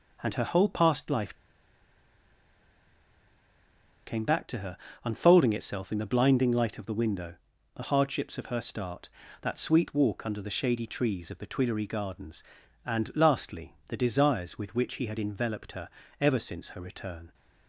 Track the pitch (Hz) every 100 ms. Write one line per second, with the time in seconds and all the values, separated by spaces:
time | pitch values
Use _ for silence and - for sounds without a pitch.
0 | _ _ - - 113 175 202 - 165 143
1 | - 127 101 - _ _ _ _ _ _
2 | _ _ _ _ _ _ _ _ _ _
3 | _ _ _ _ _ _ _ _ _ _
4 | - 113 110 156 - 113 98 90 - -
5 | 113 113 170 180 127 107 - 98 95 107
6 | 107 123 135 131 127 120 113 - 101 107
7 | 117 95 85 85 _ _ _ - - 139
8 | 139 - - - - 120 - - 92 87
9 | - - - - 127 - - 160 - 147
10 | 131 - 110 104 101 - 127 117 117 -
11 | 120 95 87 82 - - 123 107 104 110
12 | 98 90 90 - - - _ _ - 113
13 | 107 151 160 127 - 87 82 - - 110
14 | 123 120 147 110 85 - 104 117 123 -
15 | 113 107 104 98 117 107 - 95 85 -
16 | - _ 143 127 - 85 - - 90 -
17 | 95 85 82 _ _ _